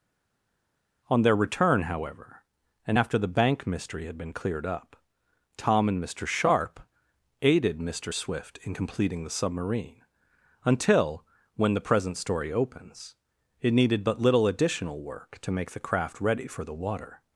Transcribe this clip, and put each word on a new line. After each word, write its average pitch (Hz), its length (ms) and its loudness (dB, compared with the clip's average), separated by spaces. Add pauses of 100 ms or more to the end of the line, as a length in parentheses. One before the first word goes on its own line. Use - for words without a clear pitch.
(1080)
On 120 120 6
their 110 140 6
return, 104 460 2
however, 80 640 -8 (440)
and 110 100 4
after 120 220 2
the 98 100 0
bank 117 380 0
mystery 82 400 -6
had 82 120 -10
been 82 160 -10
cleared 85 340 -4
up, - 300 -8 (600)
Tom 107 300 4
and 95 120 0
Mister - 280 -8
Sharp, 139 520 0 (640)
aided 127 380 2
Mister 85 340 -6
Swift - 540 -8
in 95 100 -6
completing 87 500 -2
the 78 80 -10
submarine, 90 720 -4 (640)
until, 127 580 4 (320)
when 107 200 2
the 98 60 2
present 92 360 0
story 78 340 -4
opens, - 640 -6 (460)
it 117 140 2
needed 113 300 4
but 110 160 0
little 120 260 6
additional 87 560 -2
work - 400 -14
to - 80 -6
make 92 220 -2
the 104 60 -12
craft 85 400 -2
ready 107 280 -2
for - 180 -10
the 78 100 -10
water. 92 460 -8 (140)